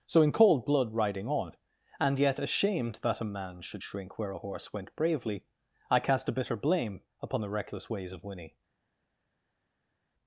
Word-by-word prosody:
So, 165 - +7
in 150 -1 +6
cold 195 - +7
blood 135 -6 +2
riding 105 -2 0
on, 135 - -2 0.4
and 140 -1 +3
yet 140 -1 +3
ashamed 165 - +1
that 120 - 0
a 115 - -2
man 95 -3 -7
should 100 +2 -8
shrink 100 +1 -8
where 100 -2 -2
a - - -6
horse 100 - -6
went 100 -3 -8
bravely, 140 - -1 0.4
I - - +6
cast 135 -1 +1
a - - -1
bitter 125 -2 -1
blame 120 - 0 0.2
upon - - -2
the 105 -2 -4
reckless 105 -2 -5
ways 95 -5 -5
of 90 -2 -11
Winnie. 90 -6 -11
110 Hz, 175 wpm, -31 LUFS, 100-140 Hz, 0.4 s, So